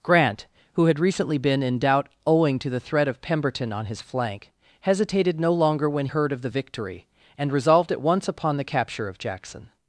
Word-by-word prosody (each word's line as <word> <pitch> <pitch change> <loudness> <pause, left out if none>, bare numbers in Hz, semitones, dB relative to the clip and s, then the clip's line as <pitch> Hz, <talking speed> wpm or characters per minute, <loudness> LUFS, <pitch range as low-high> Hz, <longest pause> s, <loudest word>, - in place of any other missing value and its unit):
Grant, 155 - +4 0.3
who 170 - +4
had 165 -2 +4
recently 165 -3 +1
been 140 0 +1
in 125 -1 -1
doubt 140 +2 +2 0.2
owing 155 -3 +4
to 140 +1 -5
the 125 - -2
threat 145 +4 0
of 130 -1 -4
Pemberton 140 -7 -2
on 105 +2 -6
his 105 0 -8
flank, 115 -5 -6 0.3
hesitated 190 -3 +1
no 165 +1 +3
longer 155 -3 +2
when 145 -2 -2
heard 150 +1 -1
of 130 - -5
the 130 - -5
victory, 110 -8 -7 0.3
and 145 0 -3
resolved 160 +4 +4
at - - -4
once 175 +6 +1
upon 160 -6 -2
the 140 - -3
capture 110 -3 -3
of 95 0 -13
Jackson. 95 -1 -10
145 Hz, 200 wpm, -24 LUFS, 125-160 Hz, 0.3 s, Grant